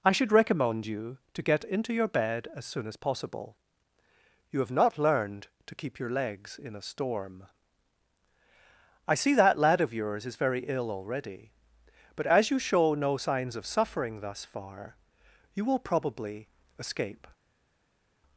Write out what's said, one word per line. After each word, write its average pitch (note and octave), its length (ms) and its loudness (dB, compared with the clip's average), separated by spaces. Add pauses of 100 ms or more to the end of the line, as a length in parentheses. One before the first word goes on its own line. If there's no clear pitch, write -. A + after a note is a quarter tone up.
I F#3+ 80 8
should G#3 200 2
recommend C#3 560 4
you A2 300 -6 (180)
to - 80 -8
get D3+ 200 2
into A3 300 -2
your A3+ 140 0
bed A#2 400 -2 (100)
as - 80 -12
soon A2+ 220 -8
as A2 100 -10
possible. A#2 580 -6 (960)
You C#3+ 80 -2
have A#2+ 120 -2
not F#3+ 260 4
learned A2+ 500 2 (200)
to - 80 -14
keep - 240 -10
your B2 100 -4
legs A2+ 520 -4
in A2 140 -12
a G2+ 60 -12
storm. G2 640 -6 (1600)
I D#3+ 60 4
see C#4 220 2
that F#3 240 6
lad D#3 200 6
of C3+ 140 0
yours G#2 320 -4
is B2 120 -8
very B2+ 300 0
ill B2+ 220 -4
already, G#2+ 600 -8 (640)
but - 100 -4
as F3+ 240 8
you C4+ 80 0
show E3 380 4
no C#3 220 0
signs B2+ 420 -2
of - 80 -8
suffering A#2 560 -2
thus G2+ 280 -10
far, G2 460 -12 (580)
you G3+ 120 -4
will C4 140 0
probably A2+ 680 -4 (320)
escape." - 480 -8 (1080)